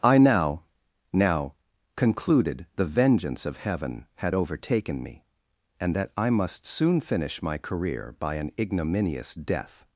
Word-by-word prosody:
I 125 +3 +9
now 90 - +6 0.5
now 85 -7 +3 0.4
concluded - - +2
the 95 - +1
vengeance 105 - +3
of - - -5
Heaven 60 -3 -5
had 90 +1 -2
overtaken 95 - -1
me, 60 - -13 0.6
and 90 -1 -1
that 100 0 -2
I 105 +4 +1
must 100 -8 0
soon 165 +1 +2
finish - - -3
my 80 -2 -3
career 90 +2 -5
by 75 -1 -3
an 75 0 -5
ignominious 90 - -1
death. - - -5
90 Hz, 140 wpm, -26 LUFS, 75-110 Hz, 0.6 s, I